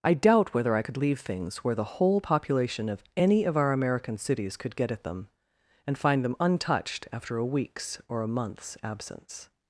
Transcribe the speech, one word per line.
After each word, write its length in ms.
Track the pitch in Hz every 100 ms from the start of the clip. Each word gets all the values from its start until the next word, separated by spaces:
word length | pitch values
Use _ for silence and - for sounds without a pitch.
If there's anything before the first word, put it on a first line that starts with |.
I 120 | 156
doubt 380 | 160 214 226 196
whether 220 | 123 117
I 60 | 110
could 160 | 110 131
leave 240 | 143 139
things 380 | - 92 90 -
where 180 | 127 110
the 80 |
whole 380 | 104 - 185 202
population 680 | - 151 - 135 123 - 110
of 140 | 101 _ -
any 280 | 180 214
of 120 | 190 151
our 160 | 143
American 440 | 135 127 123 - 107
cities 400 | - 127 98 -
could 200 | 120 -
get 160 | 120
at 100 | 110
them 260 | - 90 101 _ _ _ _ _ -
and 120 | 139
find 260 | 151 139
them 120 | 123 127
untouched 680 | 175 175 - 127 - - -
after 240 | 117 - 117
a 80 | 123
week's 560 | 139 120 - - - -
or 120 | 117
a 60 | 110
month's 480 | 120 110 - - -
absence. 680 | 113 107 - - - - - _